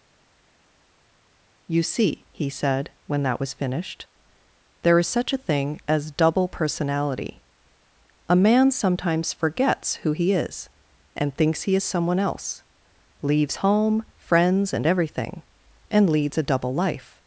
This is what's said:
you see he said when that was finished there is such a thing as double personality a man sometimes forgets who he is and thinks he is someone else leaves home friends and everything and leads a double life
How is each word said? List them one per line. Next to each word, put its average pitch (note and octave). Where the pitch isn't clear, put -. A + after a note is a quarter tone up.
you E3
see -
he -
said C#3
when C#3+
that B2+
was C3+
finished C3+
there E3+
is F3
such -
a C4+
thing D3
as D3+
double E3
personality C#3+
a F3+
man A#3+
sometimes F3+
forgets -
who D3+
he E3+
is -
and C#3+
thinks D#3
he F#3+
is F#3+
someone F3
else -
leaves D3
home G#3+
friends F3+
and B2
everything D#3+
and G#3
leads D3+
a D#3
double C3
life D3+